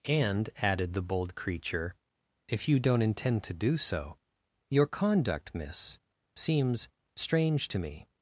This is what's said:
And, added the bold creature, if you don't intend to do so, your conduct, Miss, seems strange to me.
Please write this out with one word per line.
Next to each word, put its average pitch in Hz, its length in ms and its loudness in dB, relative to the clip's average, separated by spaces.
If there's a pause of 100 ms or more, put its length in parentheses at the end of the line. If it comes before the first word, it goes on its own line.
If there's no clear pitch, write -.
And, 110 440 0 (120)
added 92 320 0
the 95 80 0
bold 90 340 -4
creature, 85 600 -4 (520)
if - 200 -4
you 143 120 4
don't 123 220 4
intend 110 420 0
to - 100 -8
do 107 240 0
so, 78 400 -4 (520)
your 143 180 4
conduct, 147 680 2
Miss, - 460 -6 (360)
seems 131 520 0 (280)
strange 160 540 0
to 104 100 -4
me. 76 300 -6 (140)